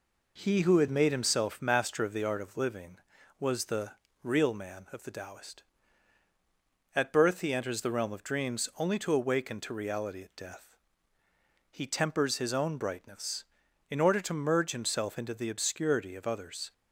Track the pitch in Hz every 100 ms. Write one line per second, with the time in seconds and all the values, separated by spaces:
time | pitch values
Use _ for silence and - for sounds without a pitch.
0 | _ _ _ - 202 202 170 175 143 139
1 | 151 135 113 123 110 - 127 123 - -
2 | 107 107 107 104 95 - 131 104 87 90
3 | _ _ - _ 139 123 - 110 104 -
4 | _ _ 123 139 139 107 92 92 95 127
5 | - 107 98 98 - - _ _ _ _
6 | _ _ _ _ _ _ _ _ _ 139
7 | 135 156 165 175 160 127 127 117 123 117
8 | 110 104 - 139 135 120 - - 170 208
9 | - 147 123 131 131 107 - 113 104 104
10 | 104 95 95 - 92 90 - _ _ _
11 | _ _ _ _ _ _ _ - 135 -
12 | 156 156 139 - 123 127 156 147 107 90
13 | - 98 - - - _ _ _ _ 143
14 | 170 196 185 160 143 165 160 127 110 -
15 | 107 - 120 113 117 107 - - 156 131
16 | 95 92 113 110 85 - - _ _